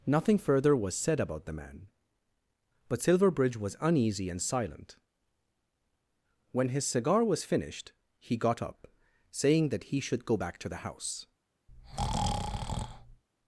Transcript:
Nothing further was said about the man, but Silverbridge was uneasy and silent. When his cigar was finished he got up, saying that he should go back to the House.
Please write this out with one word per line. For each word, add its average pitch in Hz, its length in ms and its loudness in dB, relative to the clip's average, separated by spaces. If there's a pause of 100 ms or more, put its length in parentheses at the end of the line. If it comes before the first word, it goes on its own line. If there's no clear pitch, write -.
Nothing 160 340 4
further 139 360 4
was 101 200 -2
said 156 240 0
about 78 260 -4
the - 80 -8
man, 73 340 -12 (1000)
but 120 140 -2
Silverbridge 165 520 4
was 101 240 -4
uneasy 113 500 2
and 90 120 -6
silent. 107 560 -4 (1500)
When 127 180 0
his 131 180 -2
cigar 165 360 2
was 202 200 0
finished - 500 -4 (260)
he - 200 -4
got 117 240 0
up, - 260 -10 (420)
saying 156 400 2
that 107 140 -4
he 139 160 -4
should - 260 -4
go 113 120 2
back 90 220 -6
to - 100 -4
the 85 160 -2
House. - 440 -10 (2250)